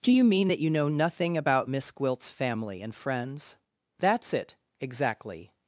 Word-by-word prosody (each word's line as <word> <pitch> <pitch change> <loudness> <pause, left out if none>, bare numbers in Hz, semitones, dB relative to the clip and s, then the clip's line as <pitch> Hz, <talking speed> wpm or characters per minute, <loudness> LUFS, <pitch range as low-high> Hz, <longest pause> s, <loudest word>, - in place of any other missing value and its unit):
"Do 250 - +5
you 250 0 +8
mean 195 -4 +5
that 180 -1 +2
you 160 +1 +1
know 150 -2 +2
nothing 170 +3 0
about 135 -4 +2
Miss 135 +1 -5
Gwilt's 130 -2 -3
family 110 -7 -4
and 110 +1 -9
friends?" 135 +4 -6 0.4
"That's - - +1
it, - - -4 0.2
exactly." 130 -2 -5
140 Hz, 170 wpm, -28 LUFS, 125-165 Hz, 0.4 s, you